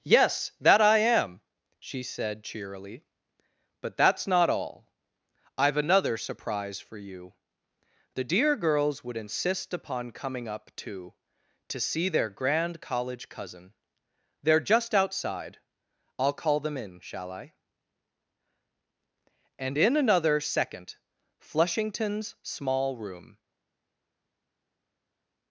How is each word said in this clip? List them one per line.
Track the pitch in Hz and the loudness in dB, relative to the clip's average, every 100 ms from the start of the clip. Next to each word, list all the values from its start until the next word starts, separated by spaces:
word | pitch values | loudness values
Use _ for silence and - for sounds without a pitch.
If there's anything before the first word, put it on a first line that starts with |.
'Yes, | 143 233 233 - - _ | 6 6 6 0 -8 _
that | 143 208 | 6 8
I | 214 220 | 6 6
am!' | 220 226 101 90 _ _ _ _ | 6 4 2 -6 _ _ _ _
she | - 131 | -8 -8
said | 123 - 110 107 | -8 -4 -4 -4
cheerily, | - 110 98 98 98 123 _ _ _ _ _ _ _ _ | -8 -10 -8 -10 -10 -14 _ _ _ _ _ _ _ _
'but | 113 101 | -8 4
that's | 156 196 | 4 4
not | - 180 165 | 0 4 4
all. | 107 85 - _ _ _ _ _ _ _ - | 2 -2 -10 _ _ _ _ _ _ _ 2
I've | 143 143 | 2 2
another | 147 190 143 113 | 2 2 2 -4
surprise | - 117 - 104 101 98 | -6 -8 -4 -4 -4 -8
for | - 104 | -12 -12
you | 101 92 92 _ _ _ _ _ _ _ _ | -10 -10 -12 _ _ _ _ _ _ _ _
the | - | -6
dear | 127 190 302 262 | 0 2 2 2
girls | 170 151 147 143 | 2 2 2 -2
would | 123 | -6
insist | 113 104 - 175 190 - | -6 -6 -4 -2 -4 -6
upon | 180 - 127 120 | -8 -4 -6 -6
coming | - 135 127 | -8 -6 -6
up | 117 107 - | -6 -8 -10
too, | - 120 98 90 _ _ _ _ _ _ | -14 -10 -10 -10 _ _ _ _ _ _
to | 131 | -6
see | - 156 180 | -4 -2 0
their | 151 110 | 0 0
grand | 98 131 156 170 160 | -2 0 0 -2 -6
college | - 123 123 127 - | -4 -4 -2 -6 -10
cousin; | - 95 90 92 _ _ _ _ _ _ _ | -10 -10 -12 -18 _ _ _ _ _ _ _
they're | 147 160 | 2 2
just | 139 226 - | 4 0 4
outside. | 202 190 - 113 95 85 - _ _ _ _ _ - | 0 0 -2 -6 -6 -10 -14 _ _ _ _ _ -2
I'll | 135 | -2
call | 143 160 147 | 0 0 0
them | 147 143 | 0 -4
in, | 104 90 | -8 -12
shall | - 98 92 | -12 -10 -8
I?' | 92 143 _ _ _ _ _ _ _ _ _ _ _ _ _ _ _ _ _ _ _ _ - | -10 -12 _ _ _ _ _ _ _ _ _ _ _ _ _ _ _ _ _ _ _ _ -6
And | 131 139 | -2 4
in | 196 294 | 4 4
another | 262 180 156 151 | 4 4 4 2
second | - - 127 95 90 - _ _ _ _ | 0 -2 -2 -6 -16 -20 _ _ _ _
Flushington's | - 151 180 - 214 - 214 208 214 - | -4 0 2 0 -4 -2 -2 -2 -8 -12
small | - - 139 131 135 123 | -14 -6 -2 -2 -2 -4
room | 104 90 87 101 _ _ _ _ _ _ _ _ _ _ _ _ _ _ _ _ _ _ _ _ _ | -8 -8 -14 -20 _ _ _ _ _ _ _ _ _ _ _ _ _ _ _ _ _ _ _ _ _